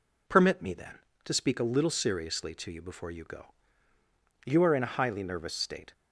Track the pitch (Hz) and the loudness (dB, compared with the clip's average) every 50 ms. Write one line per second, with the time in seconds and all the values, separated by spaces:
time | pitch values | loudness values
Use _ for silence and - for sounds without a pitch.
0 | _ _ _ _ _ _ - 190 185 190 180 - - 95 87 - - - - - | _ _ _ _ _ _ 6 8 8 8 4 0 -6 -8 -8 -8 -12 -16 -16 -20
1 | _ _ _ _ _ - - - - 143 127 - 123 117 123 139 156 170 - - | _ _ _ _ _ -4 -4 0 0 0 0 0 -2 2 2 2 2 2 0 0
2 | - 123 95 85 80 80 - - - 82 82 - - - 85 82 85 92 87 - | 0 0 0 0 -4 -6 -8 -8 -8 -8 -10 -10 -12 -10 -10 -10 -12 -12 -12 -10
3 | - 85 85 85 80 - - 71 - - _ _ _ _ _ _ _ _ _ _ | -10 -10 -10 -10 -12 -12 -14 -14 -14 -20 _ _ _ _ _ _ _ _ _ _
4 | _ _ _ _ _ _ _ _ _ 131 135 165 180 170 151 131 123 120 - - | _ _ _ _ _ _ _ _ _ 2 4 4 6 6 4 2 2 -2 0 0
5 | 131 123 104 101 95 90 92 85 78 78 - - - - 76 69 78 - _ _ | 0 0 0 -4 -4 -4 -6 -6 -6 -6 -6 -6 -6 -8 -8 -12 -12 -18 _ _
6 | _ _ | _ _